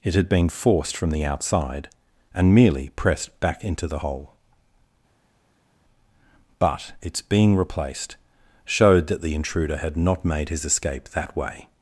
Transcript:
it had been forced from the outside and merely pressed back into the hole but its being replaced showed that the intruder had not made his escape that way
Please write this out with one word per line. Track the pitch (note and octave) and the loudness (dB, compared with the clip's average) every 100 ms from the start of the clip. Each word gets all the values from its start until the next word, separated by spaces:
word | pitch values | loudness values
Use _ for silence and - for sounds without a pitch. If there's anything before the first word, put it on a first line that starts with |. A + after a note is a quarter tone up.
it | G2+ | 2
had | F2+ F2 | 0 2
been | F#2 F2 | 2 2
forced | - B2 F2+ C#2+ - | 2 2 2 0 -4
from | E2+ | -4
the | D2+ | -2
outside | D2 C#2+ - F#2 C#2 C#2 - _ _ _ _ | -4 -4 -2 -2 -2 -8 -14 _ _ _ _
and | - F#2 | 2 6
merely | G#2+ A#2 C2+ C2 | 8 6 4 -8
pressed | - - D#2 - _ | -2 -2 -2 -6 _
back | F2 E2 | -4 -4
into | G#2 E2+ D#2+ | -8 -6 -6
the | D2 | -6
hole | D2 C2+ D2 _ _ _ _ _ _ _ _ _ _ _ _ _ _ _ _ _ _ _ _ _ _ _ | -6 -8 -12 _ _ _ _ _ _ _ _ _ _ _ _ _ _ _ _ _ _ _ _ _ _ _
but | F2 C2+ - - | -2 -2 -12 -12
its | F2 - | -10 -10
being | - G2+ G#2+ G2 | 0 4 4 4
replaced | F2 - C#2 - - - _ _ _ _ | 0 -4 -8 -10 -14 -18 _ _ _ _
showed | - - G#2 F#2 D#2+ | -8 4 6 6 4
that | F#2+ | -6
the | E2 | -4
intruder | D2+ D#2 E2+ D2+ D2+ | -4 -4 -4 -4 -4
had | D#2+ D#2 | -4 0
not | F2 F#2 | 0 0
made | E2+ D#2 D2+ | -2 -2 -4
his | D#2+ | -6
escape | D2+ - D#2+ C2+ - | -4 -4 -4 -8 -8
that | - - - | -8 -6 -8
way | - - - _ | -8 -12 -20 _